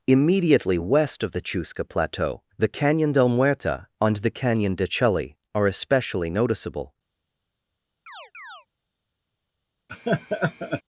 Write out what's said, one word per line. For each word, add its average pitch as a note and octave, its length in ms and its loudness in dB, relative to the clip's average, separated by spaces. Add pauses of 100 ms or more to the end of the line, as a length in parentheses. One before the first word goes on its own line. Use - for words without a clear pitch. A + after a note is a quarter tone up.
Immediately C#3+ 720 4
west C3+ 440 0
of F#2 80 -4
the F2+ 100 -4
Chusca - 460 -6
Plateau D#2 540 -2 (160)
the G#2+ 100 2
Canyon D3+ 440 0
del C3 180 4
Muerta A#2+ 560 0 (140)
and G#2+ 180 2
the G#2 140 -2
Canyon A2+ 420 0
de F2+ 140 0
Chelly F2 500 -2 (160)
are G#2 140 2
especially G2 640 -2
noticeable. F2 640 -4 (4000)